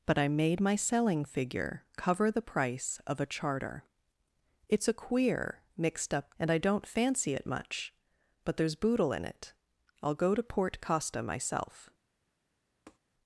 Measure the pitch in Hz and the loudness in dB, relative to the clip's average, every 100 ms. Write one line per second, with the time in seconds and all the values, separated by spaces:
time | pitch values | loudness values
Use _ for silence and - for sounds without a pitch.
0 | - 147 143 147 160 175 196 208 - 233 | 2 2 2 4 2 2 2 2 2 2
1 | 233 156 147 - 127 - - - _ - | 2 2 -2 -4 -2 -2 -4 -6 _ -4
2 | - 180 214 220 - 156 131 127 - - | 0 2 2 0 -2 -2 -2 -2 -8 -8
3 | - 143 143 - 151 135 - 135 - _ | -6 -4 -4 -2 -2 -2 -6 -10 -16 _
4 | _ _ _ _ _ _ - 214 - 220 | _ _ _ _ _ _ 0 2 4 0
5 | - 247 254 160 - - _ - 165 - | 0 2 4 2 -2 -8 _ -2 -2 -2
6 | - 147 - - 165 165 196 202 - - | -2 -2 -4 -4 2 4 4 0 -2 0
7 | 247 262 151 135 - 127 - - - _ | 2 2 -2 -4 -4 -6 -6 -8 -10 _
8 | _ _ _ _ - - 160 156 214 233 | _ _ _ _ -4 0 0 2 2 4
9 | 156 98 - - - _ _ _ _ _ | 2 0 -4 -8 -18 _ _ _ _ _
10 | 147 147 180 214 233 - 185 - - 160 | -2 2 2 2 0 -2 -2 -4 -2 -2
11 | - - 113 98 - - - - - _ | -2 -6 -4 -4 -4 -4 -6 -12 -20 _
12 | _ _ _ _ _ _ _ _ - _ | _ _ _ _ _ _ _ _ -20 _
13 | _ _ | _ _